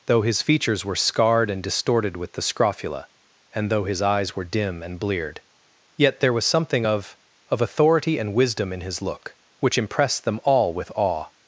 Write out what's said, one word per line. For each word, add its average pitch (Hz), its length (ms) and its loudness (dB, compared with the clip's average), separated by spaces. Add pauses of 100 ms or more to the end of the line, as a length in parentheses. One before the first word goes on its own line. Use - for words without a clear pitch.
Though 120 140 4
his 110 200 -2
features 117 420 0
were 98 120 -4
scarred 113 540 2
and 95 120 -4
distorted 104 560 0
with 87 160 -8
the - 80 -6
scrofula, 87 640 -2 (460)
and 104 180 -2
though 107 120 2
his 92 180 -2
eyes 101 340 0
were 95 80 -4
dim 90 380 -4
and 87 180 -10
bleared, 87 420 -4 (540)
yet 139 240 2
there 127 140 4
was 117 120 0
something 143 420 0
of 107 320 -2 (320)
of 117 120 0
authority 156 580 2
and 104 160 -4
wisdom 113 360 2
in 90 100 -8
his 90 200 -8
look, - 340 -8 (240)
which - 180 2
impressed 123 460 0
them 110 200 -2
all 120 300 2
with 85 220 -6
awe. 85 340 0 (180)